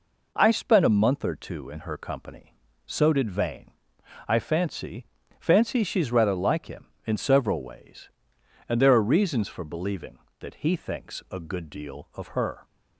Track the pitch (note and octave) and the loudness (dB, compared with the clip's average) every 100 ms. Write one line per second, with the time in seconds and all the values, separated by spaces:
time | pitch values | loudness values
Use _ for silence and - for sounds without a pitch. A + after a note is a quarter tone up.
0 | _ _ _ - G3+ A3+ - G#3+ D3 G#2 | _ _ _ 2 2 2 4 4 6 4
1 | G#2+ C#3+ G2 D#2 - D#2+ C2 D#2 E2 D2+ | 4 2 -4 -6 -8 -8 -8 -10 -8 -8
2 | - D2 - - _ _ _ _ - - | -8 -10 -10 -18 _ _ _ _ -14 0
3 | D#3 C#3+ A#2 F2+ F2 D2 - _ _ _ | 2 2 0 -2 -2 -4 -18 _ _ _
4 | _ - - A2+ - D#3 F3+ - C#2+ F#2 | _ -18 -2 -2 0 -2 -2 -6 -10 -12
5 | - _ _ _ - F#3 A#3 B3 G#3 G3+ | -14 _ _ _ 2 4 4 0 0 -2
6 | C3 A#2+ G#2+ F#2 G2 E3 - - - _ | 2 2 2 2 0 -2 -4 -16 -16 _
7 | - G#2+ - C#3 A2+ E2 B1 A#1 - - | -4 -4 2 2 2 -2 -4 -16 -20 -20
8 | - _ _ _ _ _ - A#2 C3+ B2 | -20 _ _ _ _ _ -4 2 6 6
9 | G#2+ E3 G3 B2+ G2+ - D#2+ E2+ F#2+ G2 | 4 2 2 0 -4 -6 -8 -6 -4 -6
10 | C#2+ - _ _ D2 - D3+ F3+ - D#2+ | -8 -16 _ _ -12 -4 -2 -2 -4 -8
11 | - - - F#2 E2 F#2 D#2 D2 D2 C#2 | -8 -16 -10 -10 -6 -8 -6 -10 -10 -12
12 | - - F2+ C3 A2 - _ _ _ | -14 -12 -6 -4 -4 -6 _ _ _